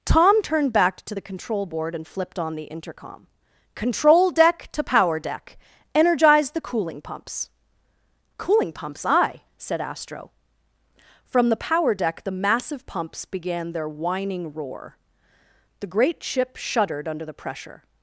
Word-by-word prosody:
Tom 395 +7 +6
turned 300 - 0
back 185 -4 +3
to 210 - -7
the 200 - -6
control 200 +2 -5
board 160 -1 -5
and 160 -1 -8
flipped 185 +1 -7
on 160 -1 -3
the 155 -1 -10
intercom. 160 0 -13 0.5
"Control 300 - +5
deck 335 +1 +4
to 300 - -2
power 180 - +3
deck! - - -9 0.4
Energize 310 -3 +6
the 330 - -4
cooling 180 - -4
pumps!" - - -8 0.9
"Cooling 430 +4 +2
pumps, - - -10
aye!" - - +3 0.2
said - - -5
Astro. - - -9 1.0
From 245 -1 +3
the 225 - +2
power 325 0 +1
deck, 165 -4 -2
the 195 - -4
massive 230 +9 -1
pumps 165 -4 -7
began 175 -2 -5
their 155 -2 -4
whining 175 +1 -4
roar. 145 -4 -10 0.8
The 200 - -6
great 235 - +1
ship 255 -1 -2
shuddered 180 - -2
under 155 +1 -6
the 155 - -11
pressure. - - -11
200 Hz, 145 wpm, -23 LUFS, -, 1.0 s, Tom